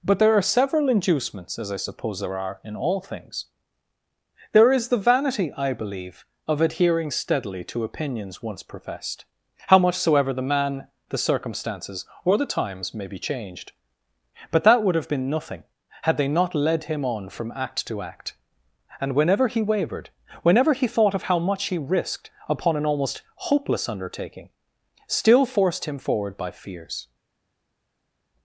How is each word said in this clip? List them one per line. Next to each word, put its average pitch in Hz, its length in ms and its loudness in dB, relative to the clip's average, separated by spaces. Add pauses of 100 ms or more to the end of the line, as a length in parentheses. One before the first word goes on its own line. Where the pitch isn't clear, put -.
But 190 160 2
there 220 160 6
are 202 60 6
several 277 480 2
inducements, 156 680 0
as 101 120 -4
I 98 60 -2
suppose 101 440 -6
there 95 160 -2
are 95 260 -6
in 107 120 -8
all 156 260 -2
things. - 440 -10 (1040)
There 226 200 8
is 254 180 0
the 240 80 2
vanity, 240 560 2
I 139 200 -2
believe, 98 520 -8 (220)
of 151 120 0
adhering 165 520 2
steadily 101 540 -4
to 117 180 -4
opinions 110 600 -6
once 107 200 -8
professed, - 600 -10 (420)
how 190 100 8
much 180 180 4
soever 143 380 2
the 127 80 -2
man, 139 460 -2 (220)
the 139 80 -4
circumstances, 107 880 -4 (200)
or 190 120 4
the 269 100 -2
times 98 460 -4
may 104 140 -6
be 92 120 -8
changed; 107 540 -8 (760)
but 160 140 2
that 233 180 6
would 190 140 0
have 156 120 -2
been 131 220 -2
nothing, 139 360 -6 (360)
had 151 160 2
they 139 100 0
not 170 280 0
led 160 300 0
him 147 200 -4
on 107 240 -4
from 117 220 -8
act - 340 -6
to 104 160 -6
act, - 320 -10 (680)
and 139 140 -2
whenever 180 340 4
he 226 140 -2
wavered, 196 480 -2 (320)
whenever 247 320 6
he 247 140 0
thought 214 260 2
of - 160 -4
how 180 80 4
much 185 280 -2
he 185 120 -2
risked 151 540 -4 (180)
upon 156 260 0
an 151 120 0
almost 143 340 -2 (140)
hopeless - 520 0
undertaking, 92 600 -8 (580)
still 247 380 6
forced 190 400 0
him 143 140 -4
forward 104 400 -2
by 90 140 -4
fears." - 580 -12 (1400)